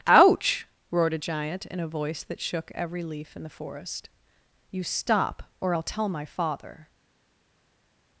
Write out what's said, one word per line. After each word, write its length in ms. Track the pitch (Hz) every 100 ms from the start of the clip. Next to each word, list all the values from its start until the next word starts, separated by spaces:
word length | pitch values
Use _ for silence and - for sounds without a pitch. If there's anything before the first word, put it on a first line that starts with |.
| -
"Ouch!" 600 | 190 370 - - - - _ _
roared 220 | 170 165
a 60 | 156
giant 460 | - 156 151 185 -
in 120 | 180
a 80 | 165
voice 360 | 156 147 160
that 180 | - 190
shook 300 | - 165 -
every 300 | - 170 175
leaf 320 | 170 151 151
in 80 | -
the 60 | 160
forest. 600 | - 151 143 170 - - _ _ _ _ _ _
"You 140 | 185
stop, 600 | 180 - - 214 147 - - _
or 140 | 185
I'll 100 | 170
tell 260 | - - 208
my 180 | 160 151
father!" 640 | - 165 143 - - 156 _ _ _ _ _ _ _ _ _ _ _ _ _